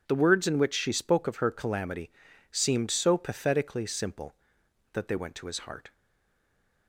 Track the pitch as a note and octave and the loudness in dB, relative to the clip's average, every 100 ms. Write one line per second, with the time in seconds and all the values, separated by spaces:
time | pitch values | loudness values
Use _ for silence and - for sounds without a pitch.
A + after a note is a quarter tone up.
0 | - C3+ D#3+ F#3+ F3+ D3 C#3 - - A2+ | 0 4 6 6 4 2 2 0 -2 -4
1 | - E3+ C#3+ - A#2+ - A#2+ G2+ F2+ F2 | 2 2 2 -2 -2 0 -4 -2 -4 -8
2 | E2 _ - - _ - - B2 A#2 - | -10 _ -20 -20 _ -2 0 2 0 2
3 | F3 F3 - - C#3+ C#3 - B2 G#2+ - | 2 2 -2 -4 0 0 -2 -6 -6 -4
4 | G2+ - D2+ _ _ _ _ _ _ - | -6 -6 -14 _ _ _ _ _ _ -8
5 | - G2 E2+ - F2+ - - - - _ | -4 -4 -4 -10 -10 -10 -10 -16 -16 _
6 | _ _ _ _ _ _ _ _ | _ _ _ _ _ _ _ _